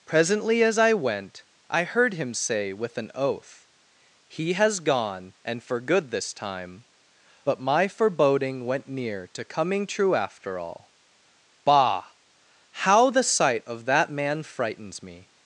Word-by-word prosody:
Presently 210 +8 +3
as 225 0 +3
I 225 0 +6
went 100 - -4 0.3
I 170 +3 +2
heard 240 +3 +2
him 160 -8 -6
say 100 -2 -2
with 115 +4 -8
an 110 -4 -7
oath: 135 +2 -5 0.6
"He 165 +3 -4
has 215 +1 +3
gone, 105 - -2
and 120 +1 -6
for 120 +1 -5
good 160 +5 0
this - - -4
time, 95 +1 -11 0.6
but - - -1
my 135 +8 +2
foreboding 140 - +1
went 130 +2 -4
near 115 -9 -7
to - - -11
coming 195 +5 -2
true 195 -1 +1
after 95 -1 -5
all. 85 -1 -12 0.7
Bah! - - +4 0.7
how 220 +8 +5
the 265 0 +4
sight 230 - +3
of 115 -1 -11
that 130 - +3
man 145 +1 -3
frightens 105 - -7
me." 90 -1 -19
135 Hz, 150 wpm, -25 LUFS, -, 0.7 s, I